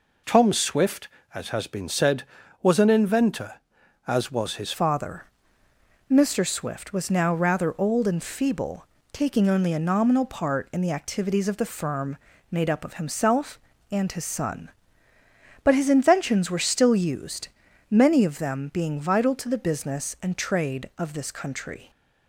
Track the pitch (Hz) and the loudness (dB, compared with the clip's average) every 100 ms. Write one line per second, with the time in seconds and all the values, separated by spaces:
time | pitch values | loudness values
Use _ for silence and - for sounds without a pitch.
0 | _ _ - 226 233 - - 147 196 - | _ _ 4 6 6 2 -2 0 0 -2
1 | - _ _ - - 113 - 104 90 - | -18 _ _ -12 -6 -6 -6 -8 -6 0
2 | 143 139 - - - _ 185 175 208 220 | 0 0 -8 -20 -20 _ 2 6 6 4
3 | 208 226 233 - 104 - _ _ _ _ | 4 2 2 0 -12 -14 _ _ _ _
4 | - 123 - 123 104 - 101 - 165 147 | -2 -2 0 -4 -4 -6 -10 -2 -2 -2
5 | 98 - - _ _ _ _ _ _ _ | -6 -14 -20 _ _ _ _ _ _ _
6 | _ 262 285 - 180 - 170 - - 196 | _ 4 4 0 -2 -4 -8 -10 -6 -6
7 | - 185 170 165 175 180 165 - 202 233 | 0 0 2 2 0 2 0 0 0 2
8 | 208 170 - - 269 196 80 85 _ _ | 0 -2 -6 -4 -2 -2 -6 -8 _ _
9 | _ - 294 233 196 190 180 160 165 196 | _ -4 0 2 2 2 0 0 0 2
10 | 233 254 254 - 156 139 - 175 180 147 | 4 2 0 -4 -2 -2 -4 -4 -2 -4
11 | - - 196 196 196 202 - - 151 143 | -6 -6 -2 0 -2 -4 -6 -4 -4 -4
12 | 139 139 _ _ _ 170 165 151 - - | -6 -8 _ _ _ -2 0 -2 -6 -10
13 | 156 - 220 254 285 - _ _ _ 202 | -8 0 2 2 -2 -14 _ _ _ -4
14 | 190 175 - - 123 85 82 _ _ _ | -2 -4 -8 -6 -6 -6 -14 _ _ _
15 | _ _ _ _ - - - 269 269 277 | _ _ _ _ -20 -2 2 2 4 4
16 | 262 381 - 208 175 175 - - 247 220 | 6 4 4 0 2 -2 -2 4 4 4
17 | 175 127 - - - _ _ _ _ 214 | 0 -4 -8 -12 -14 _ _ _ _ 6
18 | 277 311 185 143 147 135 143 175 160 147 | 6 6 4 0 -4 -4 -6 -4 -4 -4
19 | 151 196 254 269 247 247 175 151 147 139 | 0 2 2 -2 -4 -2 -2 -4 -4 -6
20 | - - 185 180 - 190 147 131 127 - | -8 -8 -6 -6 -2 -2 -2 -6 -10 -8
21 | 165 165 185 - 170 165 - - - _ | -8 -6 -10 -10 -10 -10 -12 -14 -18 _
22 | _ _ | _ _